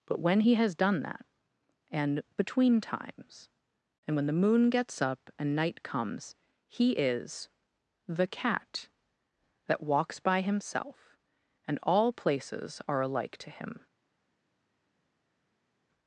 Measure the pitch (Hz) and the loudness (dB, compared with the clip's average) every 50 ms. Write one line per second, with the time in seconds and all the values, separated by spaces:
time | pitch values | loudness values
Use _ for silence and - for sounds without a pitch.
0 | _ - - - 156 170 190 214 214 240 240 214 233 208 165 - 185 196 196 151 | _ -4 -4 0 2 2 2 4 6 4 4 4 2 0 2 2 2 2 2 0
1 | - - - - - _ _ _ _ _ _ _ _ _ _ _ _ _ - 151 | -2 -4 -8 -12 -16 _ _ _ _ _ _ _ _ _ _ _ _ _ -4 -2
2 | 147 143 143 147 - _ _ - 196 - - 254 254 254 240 220 - - - - | 0 0 -2 -2 -4 _ _ -4 -4 0 2 2 4 4 4 4 2 -2 -8 -8
3 | - - - - - _ - - - _ _ _ _ _ _ _ _ _ _ _ | -8 -14 -16 -18 -20 _ -20 -20 -20 _ _ _ _ _ _ _ _ _ _ _
4 | _ - 151 147 143 147 151 170 190 208 226 233 240 240 240 247 247 - - - | _ -2 -2 0 0 0 2 2 4 4 6 4 4 4 2 0 -2 -4 -2 -2
5 | 143 131 131 _ _ - _ - 147 147 143 151 160 170 - - - - - 127 | -2 -2 -2 _ _ -20 _ -4 -2 -2 0 0 0 -2 -2 -6 -12 -6 -4 -4
6 | 117 101 - - - - - _ _ _ _ _ _ _ - - 240 247 - - | -4 -4 -6 -8 -12 -16 -20 _ _ _ _ _ _ _ -2 0 2 2 2 2
7 | 147 127 123 120 - - - - - _ _ _ _ _ _ _ _ _ _ _ | 0 0 0 -2 -6 -10 -12 -14 -14 _ _ _ _ _ _ _ _ _ _ _
8 | _ - 170 160 185 - - - - 247 196 - - _ - - - _ _ _ | _ -6 0 0 0 0 -2 -4 -2 0 0 0 -4 _ -14 -14 -14 _ _ _
9 | _ _ _ _ _ _ _ _ _ _ _ _ _ - 156 - 156 147 143 143 | _ _ _ _ _ _ _ _ _ _ _ _ _ -2 -2 0 2 2 2 2
10 | 160 - - - _ 190 185 190 185 202 202 202 - - - - - 277 - _ | 2 0 -6 -2 _ 2 2 2 2 0 -2 -2 -4 -4 -6 -6 -6 -6 -14 _
11 | _ _ _ _ _ _ _ _ _ _ _ _ _ - - - - - 180 202 | _ _ _ _ _ _ _ _ _ _ _ _ _ -4 -4 -2 0 2 4 4
12 | 220 240 240 - - 170 143 131 - - - - - - - - - - 143 131 | 4 2 0 0 0 0 0 0 -4 -8 -10 -8 -8 -10 -12 -10 -6 -2 -2 0
13 | 131 131 135 123 - - - - - - - - - - - - _ _ _ _ | 0 0 -2 -2 -4 -4 -10 -16 -16 -18 -14 -12 -12 -12 -12 -16 _ _ _ _
14 | _ _ _ _ _ _ _ _ _ _ _ _ _ _ _ _ _ _ _ _ | _ _ _ _ _ _ _ _ _ _ _ _ _ _ _ _ _ _ _ _
15 | _ _ _ _ _ _ _ _ _ _ _ _ _ _ _ _ _ _ _ _ | _ _ _ _ _ _ _ _ _ _ _ _ _ _ _ _ _ _ _ _
16 | _ | _